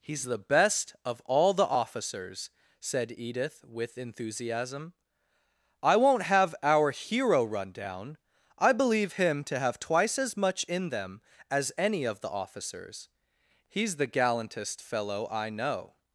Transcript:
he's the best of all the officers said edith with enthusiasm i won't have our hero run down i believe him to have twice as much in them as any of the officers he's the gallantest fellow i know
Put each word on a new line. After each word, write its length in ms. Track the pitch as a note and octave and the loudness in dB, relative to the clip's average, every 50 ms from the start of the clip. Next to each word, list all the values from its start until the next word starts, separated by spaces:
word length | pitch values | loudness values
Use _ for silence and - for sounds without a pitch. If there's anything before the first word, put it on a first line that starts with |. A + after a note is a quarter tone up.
he's 220 | _ - D3+ C3+ B2 | _ -8 -8 -8 -4
the 140 | B2 A#2+ | -4 -6
best 580 | G#2 F#2+ - C#3 D#3 F#3+ G#3+ - - - - - _ _ | -6 -2 2 4 4 6 4 2 -2 -4 -6 -12 _ _
of 160 | B2 A#2+ - _ | -8 -8 -8 _
all 280 | - B2+ C#3+ E3+ G3 G3 | 0 2 4 4 4 4
the 120 | F#3 G3 | 2 2
officers 840 | - C#3+ B2 A2+ - - A2+ - - - G2+ F#2 F#2 F#2+ - - - _ _ _ _ _ _ | 2 2 0 0 -2 -6 -8 -8 -8 -8 -8 -10 -10 -12 -12 -14 -14 _ _ _ _ _ _
said 320 | - - - C3 A#2 A2+ | -10 -4 -2 -2 -2 -4
edith 520 | A#2+ - A#2 A#2+ A#2+ B2 B2+ D#3 - - - | -6 -10 -10 -6 -4 -4 -6 -6 -8 -16 -20
with 340 | B2+ A2+ A#2 A#2 A#2 - | -14 -6 -6 -6 -6 -6
enthusiasm 960 | B2 B2+ A#2+ A2 - A#2+ A2 G#2+ - A#2+ A#2 A2+ A#2 B2 B2+ C3+ C#3+ D#3 E3+ _ _ _ _ _ _ _ _ _ _ _ _ _ _ _ _ _ _ - | -12 -12 -12 -8 -8 -8 -8 -6 -6 -6 -4 -4 -4 -6 -6 -8 -12 -12 -14 _ _ _ _ _ _ _ _ _ _ _ _ _ _ _ _ _ _ 4
i 120 | D3+ F3+ | 4 6
won't 280 | A3 B3+ C#4 C4+ A3 F3 | 8 6 6 4 4 2
have 320 | D#3+ G3 G3 F#3+ E3+ D#3+ - - | 4 6 6 6 4 0 -2 2
our 280 | D3 D#3 D3+ D3+ C#3+ | 4 6 6 6 4
hero 520 | B2+ - - - G#3+ B3 C4+ A#3 F3 C3+ A#2 | 2 -4 -6 -4 -2 0 4 4 4 4 4
run 280 | G#2+ G#2+ G2+ F#2+ F#2+ | 2 -2 -6 -6 -6
down 460 | F2+ - G2 G2 F#2 F#2 G#2 C#3 D#3 _ _ _ _ _ _ _ _ | -8 -10 -10 -8 -8 -10 -12 -12 -14 _ _ _ _ _ _ _ _
i 160 | - F#3 A#3 C4 | 2 4 4 6
believe 400 | A3 C#4 B3 A3 A3 G#3 F3 - | 6 4 4 4 4 2 0 0
him 300 | - F#3 E3+ D3 C#3+ C#3+ | 2 2 2 2 0 -4
to 140 | - D3 B2+ | -4 -4 0
have 200 | C3+ B2 A#2+ - | 0 0 -2 -2
twice 400 | - - D#3+ E3 G3+ A3+ - - | -4 2 2 2 2 2 0 -2
as 160 | C4+ A#3 - | -4 -4 -2
much 280 | G3+ G3 F#3+ F#3 - - | 0 0 0 0 -2 -4
in 240 | - F3 F3+ F#3 E3 | -4 -4 -4 -4 -4
them 320 | B2 G#2+ G2 F#2 F#2+ G#2+ _ _ _ _ - _ | -4 -6 -6 -8 -12 -16 _ _ _ _ -8 _
as 220 | C#3 C#3+ C3+ B2+ - | -2 0 0 -2 -2
any 260 | - F#3 G#3+ A3 E3+ C3+ | -2 0 0 0 0 -2
of 180 | A2+ G#2 - | -2 -4 -4
the 80 | - F#2+ | -8 -6
officers 800 | D#2+ G2+ F#2+ - - G#2 - - - F2+ F#2 F#2+ - - - _ _ _ _ _ _ _ _ _ _ _ _ _ | -4 -6 -6 -6 -10 -12 -12 -10 -12 -12 -14 -14 -16 -18 -18 _ _ _ _ _ _ _ _ _ _ _ _ _
he's 260 | _ G3 A3+ A3 F3 | _ -4 -4 -4 -2
the 120 | C#3+ C#3+ | -2 -4
gallantest 760 | B2 - C3+ B2 B2 A#2+ A#2 A2 A2 - A2+ G#2 - - - | 0 2 2 2 2 2 0 -4 -8 -8 -8 -8 -8 -10 -12
fellow 460 | - - - G#2+ G#2 G#2 G2+ G2+ A2+ - | -10 -6 -4 -4 -4 -2 -4 -6 -6 -6
i 200 | A2 A2 G#2+ A2 | -6 -6 -6 -6
know 440 | G#2+ G#2+ A#2+ D3 B2+ F#2 - - _ _ _ _ | -6 -4 -4 -4 -4 -6 -8 -14 _ _ _ _